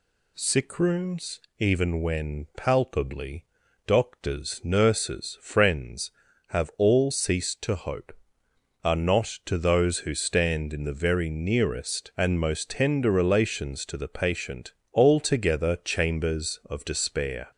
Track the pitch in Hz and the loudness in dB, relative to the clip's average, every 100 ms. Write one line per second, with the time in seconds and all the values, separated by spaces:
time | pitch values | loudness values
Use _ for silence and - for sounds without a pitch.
0 | _ _ _ - - 135 - - 175 175 | _ _ _ -8 0 0 -2 -2 -2 0
1 | 185 175 - - _ _ 104 90 87 82 | -4 -6 -10 -14 _ _ 0 2 2 0
2 | 82 80 76 73 73 - - 131 123 - | -2 -2 -4 -6 -10 -4 2 2 2 -2
3 | 69 69 67 78 _ _ _ _ - 104 | -4 -8 -10 -12 _ _ _ _ 2 2
4 | - _ - 71 - - 87 95 110 107 | 2 _ -6 -6 -8 -8 0 4 4 4
5 | - - - - - - 101 78 62 60 | -4 -8 -10 -16 -2 4 4 2 -6 -12
6 | - _ _ _ _ 90 80 - 104 127 | -14 _ _ _ _ -2 -2 2 4 6
7 | 139 - - 90 - - - 92 - 60 | 2 -2 0 -2 -2 -8 -6 -4 -4 -8
8 | - - _ _ _ _ _ _ 82 82 | -12 -20 _ _ _ _ _ _ 0 2
9 | 85 101 110 - - 90 87 87 87 85 | 4 2 2 -10 -4 0 4 4 4 0
10 | - 76 - 90 85 78 78 76 73 71 | -4 -6 0 2 2 0 -4 -4 -6 -2
11 | 85 90 82 78 87 120 90 62 - - | 0 2 0 -2 0 2 0 -2 -8 -10
12 | - - 92 87 80 78 - - 139 147 | -10 -2 0 2 0 -2 -6 -2 0 2
13 | 120 95 87 104 110 - 71 69 - 71 | 2 2 4 2 2 -4 -8 -8 -10 -8
14 | 69 - 90 85 - 65 - _ _ - | -8 -2 -2 -2 -8 -12 -14 _ _ 4
15 | 135 151 - 135 90 78 82 85 - - | 6 6 2 0 2 2 0 -2 -4 0
16 | 82 80 80 80 76 - - 71 - 73 | 0 0 -2 -2 -6 -10 -10 -10 -6 -6
17 | - 76 69 62 - | -4 -4 -4 -6 -10